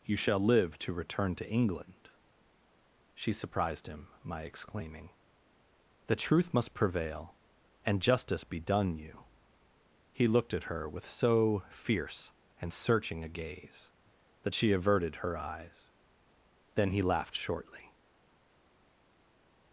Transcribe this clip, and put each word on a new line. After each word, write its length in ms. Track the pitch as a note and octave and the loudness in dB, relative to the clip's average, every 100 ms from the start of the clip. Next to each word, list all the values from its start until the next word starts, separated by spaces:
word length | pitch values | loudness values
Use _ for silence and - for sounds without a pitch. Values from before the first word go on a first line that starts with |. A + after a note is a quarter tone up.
"You 120 | - | 0
shall 240 | G#2 - G2+ | 0 2 4
live 400 | G#2 A#2+ F2+ - | 6 6 4 -2
to 140 | - | -6
return 420 | F2 E2 - G2 | -4 -4 0 0
to 140 | F2 - | 0 -2
England," 600 | A2 A#2 D#2+ - - - _ _ _ _ _ _ _ _ _ _ | 2 2 0 -10 -20 -20 _ _ _ _ _ _ _ _ _ _
she 180 | - - | -6 -2
surprised 540 | G#2 - - E2+ D#2 | -2 -4 -2 -2 -4
him 240 | - D#2 D2+ - | -10 -12 -16 -14
my 180 | F2 E2 | -10 -8
exclaiming. 760 | D#2+ - - F2 D#2+ D#2 E2 _ _ _ _ _ _ _ _ _ - | -8 -10 -8 -8 -10 -14 -16 _ _ _ _ _ _ _ _ _ -2
"The 80 | |
truth 400 | A2+ - D#3+ F3 | -2 4 2 4
must 180 | B2 - | 0 0
prevail, 640 | - G2+ F2 D#2+ D#2 D#2+ _ _ _ _ _ | 0 0 2 -4 -6 -12 _ _ _ _ _
and 160 | - G2+ | 0 2
justice 420 | A#2+ B2+ - F2+ | 4 2 2 -4
be 160 | - E2+ | -4 -8
done 360 | D#2+ G2+ F#2+ | 0 2 2
you." 300 | D#2+ D#2 - - _ _ _ _ _ _ _ _ | -2 -10 -18 -20 _ _ _ _ _ _ _ _
He 160 | - A#2+ | 0 4
looked 260 | A#2 - | 4 2
at 160 | F2+ - | -4 -4
her 180 | E2 D#2 | -6 -6
with 220 | E2+ - | -10 -8
so 540 | - A#2+ A2+ A2 G#2 - | 0 4 6 4 2 -4
fierce 600 | - - G2+ C#2+ - - _ _ _ | -10 -2 0 -2 -10 -12 _ _ _
and 120 | F2 | -4
searching 540 | - - A2+ - E2 | -2 2 2 0 -8
a 60 | D#2+ | -8
gaze 640 | E2 D#2+ F2+ - - - _ _ _ _ _ | -8 -10 -12 -16 -20 -20 _ _ _ _ _
that 140 | G2+ | -4
she 180 | - A2+ | 2 4
averted 500 | F#2+ F#2+ G2+ E2+ D#2 | 4 4 4 2 -4
her 160 | F#2 E2 | -6 -6
eyes. 540 | D2 D#2+ E2+ - - _ _ _ _ _ _ _ _ | -8 -10 -12 -18 -20 _ _ _ _ _ _ _ _
Then 160 | - G2 | 0 2
he 140 | G2 | 2
laughed 320 | F2+ E2 - - | 2 2 -2 -8
shortly. 580 | - E2+ - - - _ _ _ _ _ _ _ _ _ _ _ _ _ _ _ _ _ _ | -4 -6 -6 -20 -20 _ _ _ _ _ _ _ _ _ _ _ _ _ _ _ _ _ _